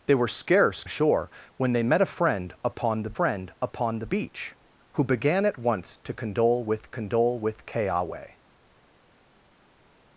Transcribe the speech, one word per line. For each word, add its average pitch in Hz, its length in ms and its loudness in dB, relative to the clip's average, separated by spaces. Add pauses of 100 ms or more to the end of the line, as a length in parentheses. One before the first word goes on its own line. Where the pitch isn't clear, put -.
They 143 80 6
were 120 120 2
scarce 160 560 2
ashore 120 480 2 (260)
when 127 160 2
they 120 120 2
met 156 180 4
a - 120 0
friend 104 380 0 (120)
upon 110 400 -2
the 110 100 -8
friend 107 360 -2 (120)
upon 113 380 -4
the 110 100 -8
beach, - 460 -6 (380)
who 143 100 2
began 143 420 2
at 208 120 0
once 113 400 -2
to - 160 -10
condole 117 500 0
with 107 260 -2
condole 117 500 0
with 107 260 -4
Keawe. 90 720 -4 (1800)